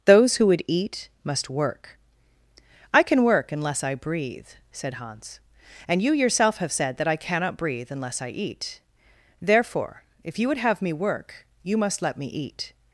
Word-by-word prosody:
"Those 220 +5 +9
who 225 -2 +5
would 180 -3 +4
eat 180 +6 -3
must 140 -2 -2
work." 145 +2 -4 0.9
"I 300 +3 +10
can 300 -7 +4
work 230 -8 +3
unless 150 -2 -3
I 135 0 -2
breathe," 150 -2 -6 0.2
said 135 -2 -7
Hans; 115 -3 -13 0.5
"and 175 +2 +1
you 275 +6 +3
yourself 235 -6 +4
have 175 -5 -4
said 135 -5 -1
that 155 +1 -1
I 160 - +2
cannot 175 +3 -2
breathe 135 -6 -5
unless 130 -2 -6
I 125 - -7
eat. - - -7 0.6
Therefore, 235 - +2 0.2
if 165 +3 -10
you 235 +4 +1
would 300 - 0
have 230 -5 +1
me 180 -3 -1
work, 195 +6 -5 0.2
you 200 +5 -1
must 205 -4 0
let 155 -5 -2
me 140 - -8
eat." 135 0 -8
170 Hz, 175 wpm, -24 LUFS, 140-215 Hz, 0.9 s, I